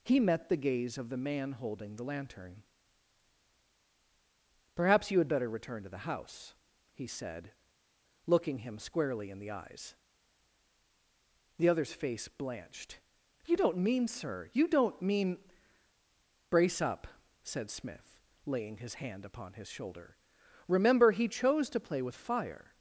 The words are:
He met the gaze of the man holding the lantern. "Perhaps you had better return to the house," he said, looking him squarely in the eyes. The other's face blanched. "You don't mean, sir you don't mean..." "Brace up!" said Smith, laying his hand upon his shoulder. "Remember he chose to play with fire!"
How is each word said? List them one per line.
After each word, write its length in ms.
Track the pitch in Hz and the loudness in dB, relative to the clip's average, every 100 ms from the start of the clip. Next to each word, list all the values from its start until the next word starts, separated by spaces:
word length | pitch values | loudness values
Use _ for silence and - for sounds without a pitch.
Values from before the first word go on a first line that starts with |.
He 160 | - 269 | 4 6
met 300 | 202 165 - | 6 4 2
the 80 | 165 | 2
gaze 400 | 135 123 123 123 | 2 2 -2 -4
of 120 | 117 | -6
the 80 | 127 | -4
man 340 | 139 143 135 | -2 -2 -4
holding 420 | 127 123 104 104 | -6 -6 -6 -8
the 80 | 107 | -8
lantern. 600 | 123 143 135 - 92 98 _ _ _ _ _ _ _ _ _ _ _ _ _ _ _ _ _ _ _ _ _ | -6 -6 -8 -12 -14 -16 _ _ _ _ _ _ _ _ _ _ _ _ _ _ _ _ _ _ _ _ _
"Perhaps 380 | - 175 208 - | 0 6 6 6
you 80 | 190 | 2
had 80 | 147 | 4
better 220 | 143 120 | 0 0
return 340 | 110 - 113 | -4 -6 -10
to 60 | 95 | -10
the 200 | 95 101 | -10 -6
house," 460 | 120 - - - _ _ _ _ | -6 -8 -18 -20 _ _ _ _
he 120 | - | -12
said, 460 | 123 - 95 82 92 _ _ _ _ _ _ _ - | -10 -8 -10 -10 -14 _ _ _ _ _ _ _ 2
looking 340 | 170 165 131 | 2 2 -6
him 200 | 120 107 | -8 -12
squarely 500 | - 170 143 117 101 | -4 -2 0 -2 -6
in 80 | 98 | -10
the 120 | 104 | -10
eyes. 440 | 101 - - - _ _ _ _ _ _ _ _ _ _ _ _ _ _ _ _ - | -10 -12 -16 -18 _ _ _ _ _ _ _ _ _ _ _ _ _ _ _ _ 2
The 100 | 170 | 4
other's 260 | 165 139 | 4 -2
face 340 | - 139 113 - | -4 -6 -4 -10
blanched. 720 | - 135 113 85 - - - _ _ _ _ - | -8 -8 -8 -12 -18 -18 -18 _ _ _ _ -2
"You 100 | 349 | 2
don't 220 | 339 180 | 2 2
mean, 300 | 196 254 233 | 0 2 0
sir 420 | - 147 92 85 | -4 -6 -8 -4
you 120 | 240 330 | 2 4
don't 380 | 302 226 - | 4 4 0
mean..." 420 | 185 202 190 180 - _ _ _ _ _ _ _ _ _ _ | 0 2 0 -2 -12 _ _ _ _ _ _ _ _ _ _
"Brace 300 | 170 180 - | 4 4 2
up!" 280 | 143 107 - - _ _ | -2 -4 -10 -20 _ _
said 260 | - 139 110 | -8 -8 -8
Smith, 520 | - 120 80 _ _ _ _ - | -10 -12 -12 _ _ _ _ -6
laying 320 | 127 107 104 | -4 -4 -10
his 180 | 120 - | -12 -10
hand 300 | 139 98 98 | -10 -10 -12
upon 280 | 123 95 | -12 -14
his 140 | 104 101 | -12 -14
shoulder. 480 | - 107 87 85 _ _ _ _ - - | -10 -10 -10 -18 _ _ _ _ -20 0
"Remember 460 | 185 220 254 233 | 4 6 8 8
he 160 | 185 233 | 8 -2
chose 400 | - 254 311 277 | 2 2 2 0
to 100 | 226 | -4
play 220 | - 139 | -4 -4
with 140 | 127 - | -4 -6
fire!" 540 | - 240 123 71 - _ | -4 -4 -4 -10 -18 _